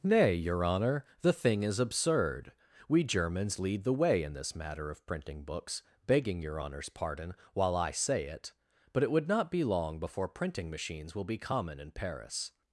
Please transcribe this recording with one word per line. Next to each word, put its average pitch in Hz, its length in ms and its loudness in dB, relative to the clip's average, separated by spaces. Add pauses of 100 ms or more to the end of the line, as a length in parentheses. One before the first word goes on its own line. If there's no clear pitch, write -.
Nay, 190 300 6
your 85 300 2
Honor, 110 420 2 (160)
the - 100 6
thing 110 300 2
is 104 160 0
absurd. 113 760 0 (360)
We 165 140 6
Germans 95 560 0
lead 95 240 0
the 127 100 2
way 131 300 4
in 73 100 -4
this 69 220 -6
matter 76 340 -6
of - 160 -12
printing 73 380 -6
books, - 400 -8 (240)
begging 120 340 2
your 78 180 -6
Honor's 71 320 -6
pardon, 80 460 -6 (180)
while 92 220 4
I 85 160 0
say 98 340 0
it, - 280 -10 (400)
but 127 100 4
it 120 80 2
would 151 160 2
not 208 240 0
be 175 140 2
long 82 340 0
before 87 300 -4
printing 90 420 -6
machines 78 440 -8
will 101 100 -4
be 110 120 -4
common 85 440 -4
in 76 100 -10
Paris." 71 600 -8 (200)